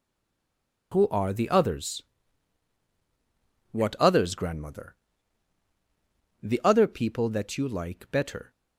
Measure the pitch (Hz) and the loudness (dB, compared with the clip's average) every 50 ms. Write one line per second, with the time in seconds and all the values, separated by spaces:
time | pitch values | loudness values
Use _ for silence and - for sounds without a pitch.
0 | _ _ _ _ _ _ _ _ _ _ _ _ _ _ _ _ _ _ - 185 | _ _ _ _ _ _ _ _ _ _ _ _ _ _ _ _ _ _ 2 2
1 | 202 - - 101 95 95 101 110 113 - - 190 160 107 78 71 - - - - | 2 4 2 0 0 0 0 -2 -2 2 2 2 2 2 -2 -4 -8 -10 -10 -12
2 | _ _ _ _ _ _ _ _ _ _ _ _ _ _ _ _ _ _ _ _ | _ _ _ _ _ _ _ _ _ _ _ _ _ _ _ _ _ _ _ _
3 | _ _ _ _ _ _ _ _ _ _ _ _ _ _ - 110 110 104 - - | _ _ _ _ _ _ _ _ _ _ _ _ _ _ -4 -2 -2 -2 0 2
4 | 143 180 180 151 95 87 92 - - 85 82 78 73 76 73 - - - _ _ | 2 4 4 4 2 0 -4 -6 -6 -6 -6 -8 -10 -12 -14 -16 -18 -18 _ _
5 | _ _ _ _ _ _ _ _ _ _ _ _ _ _ _ _ _ _ _ _ | _ _ _ _ _ _ _ _ _ _ _ _ _ _ _ _ _ _ _ _
6 | _ _ _ _ _ _ _ _ - 104 120 - - 190 220 226 214 - - - | _ _ _ _ _ _ _ _ -4 -2 -2 2 4 4 6 6 4 4 2 -2
7 | 120 110 - - 117 117 110 107 104 - - - 139 135 113 87 85 87 92 _ | -2 -2 0 0 -2 0 0 -2 -4 -4 -4 -4 -4 -4 -4 -6 -6 -6 -10 _
8 | - _ - 139 139 - - - - - _ _ _ _ _ | -12 _ -4 -4 -4 -4 -8 -14 -14 -16 _ _ _ _ _